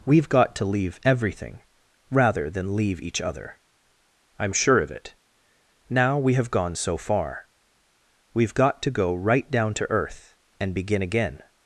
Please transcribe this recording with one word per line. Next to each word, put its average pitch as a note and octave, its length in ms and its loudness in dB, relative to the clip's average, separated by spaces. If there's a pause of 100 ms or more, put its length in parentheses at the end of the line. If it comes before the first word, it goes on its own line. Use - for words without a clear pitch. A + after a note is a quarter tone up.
We've D3 260 4
got B2+ 260 4
to G#2 100 -4
leave G2 400 -4
everything A#2+ 540 0 (500)
rather G#2+ 400 2
than F#2+ 260 -4
leave G#2 240 0
each E2+ 220 -8
other. D#2 360 -8 (800)
I'm G2+ 140 -2
sure B2+ 260 4
of D2 100 -2
it. - 240 -14 (800)
Now B2+ 260 2
we C3 160 2
have B2 160 0
gone F2+ 240 -2
so E2 240 -4
far. D#2+ 500 -4 (880)
We've A#2 220 0
got C3+ 260 2
to C#3+ 100 -2
go F#2 220 0
right G#2 380 0
down A2 240 -2
to - 160 -4
earth - 420 -4 (260)
and F#2+ 140 -4
begin G2 300 -2
again... F2+ 400 -4 (220)